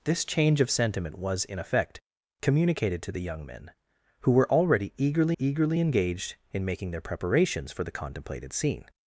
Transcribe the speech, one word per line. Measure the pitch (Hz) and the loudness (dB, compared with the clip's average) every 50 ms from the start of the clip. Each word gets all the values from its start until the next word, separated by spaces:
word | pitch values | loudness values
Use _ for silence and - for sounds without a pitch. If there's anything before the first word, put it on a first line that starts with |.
| _ | _
This | 147 170 - - | -2 -2 -2 -2
change | - - 165 151 156 151 139 | -2 0 2 4 4 4 4
of | 131 - | 4 2
sentiment | - - 120 110 101 101 87 78 - - | 2 0 0 0 0 -4 -6 -6 -6 -6
was, | 90 95 95 92 - | -4 -4 -2 -2 -4
in | - 101 92 | -6 -6 -8
effect, | 95 - - 120 95 _ _ - _ _ _ _ _ _ _ _ | -6 0 0 0 0 _ _ -20 _ _ _ _ _ _ _ _
communicated | - 147 135 151 170 170 160 - 117 98 90 85 - | 0 2 2 4 2 2 0 0 -2 -2 -2 -4 -6
to | - | -8
the | 98 92 | -6 -6
young | 90 87 80 78 73 | -6 -6 -8 -8 -10
men, | 65 62 58 - - _ _ _ _ _ _ _ _ _ _ | -12 -14 -14 -16 -18 _ _ _ _ _ _ _ _ _ _
who | - 135 | 2 4
were | 120 127 127 - | 6 6 6 6
already | 131 156 180 175 139 98 101 - _ | 4 4 6 4 2 2 2 -4 _
eagerly | - 139 143 147 165 160 165 165 - | -2 -2 0 2 2 2 0 0 0
eagerly | 135 139 143 156 156 151 165 170 | 0 -2 2 2 0 2 2 2
engaged | 170 160 127 104 90 90 87 90 - - - _ _ _ | 2 2 2 2 2 2 -2 -4 -6 -10 -12 _ _ _
in | - 98 95 | -4 -4 -2
making | 92 90 - 98 90 | -2 -4 -4 -4 -6
their | 85 80 | -6 -8
preparations | - - 90 - - 90 107 151 185 - - 82 69 65 | -6 -6 -6 -4 0 2 4 4 4 2 0 -6 -6 -8
for | - - 87 | -6 -4 -6
the | 85 | -4
contemplated | - - - 69 67 73 - - 67 62 65 65 | -4 -8 -8 -8 -8 -10 -8 -8 -8 -8 -8 -8
scene. | - - - - - 60 - - _ _ _ | -6 -2 -2 -2 -2 -4 -10 -20 _ _ _